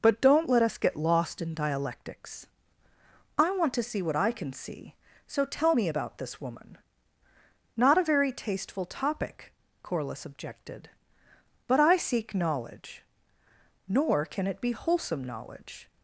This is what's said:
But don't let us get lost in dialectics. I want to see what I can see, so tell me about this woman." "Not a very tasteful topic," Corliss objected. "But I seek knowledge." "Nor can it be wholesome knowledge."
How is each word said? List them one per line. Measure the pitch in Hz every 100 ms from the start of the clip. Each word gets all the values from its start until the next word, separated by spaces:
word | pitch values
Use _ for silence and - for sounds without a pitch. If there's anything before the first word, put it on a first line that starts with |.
But | 226 220
don't | 269 302 320
let | 240
us | 226 -
get | -
lost | - 156 170 165 -
in | 165
dialectics. | 156 151 139 139 - - - - - - _ _ _ _ _ _ _ _ -
I | 330
want | 392 311
to | 254
see | 214 208
what | 170 147
I | 202
can | 240 147
see, | 127 - - - _ _ _ _
so | - 277
tell | - 320
me | 294 185
about | 147 120 -
this | 131 -
woman." | 131 117 - - _ _ _ _ _ _ _ _ _ -
"Not | 254 349
a |
very | 320 294 277
tasteful | 240 - 190 - -
topic," | 180 - 285 311 - - - _ _ _
Corliss | - 175 139 135
objected. | - 139 139 - - 113 - _ _ _ _ _ _ _ -
"But | 254
I | 302 359
seek | - 240 220
knowledge." | 190 170 143 117 - - - _ _ _ _ _ _ _ _ -
"Nor | 208 311 156
can | 156 - 190
it | 190
be | 240
wholesome | 233 - 349 - 143
knowledge." | 127 117 - - - - - _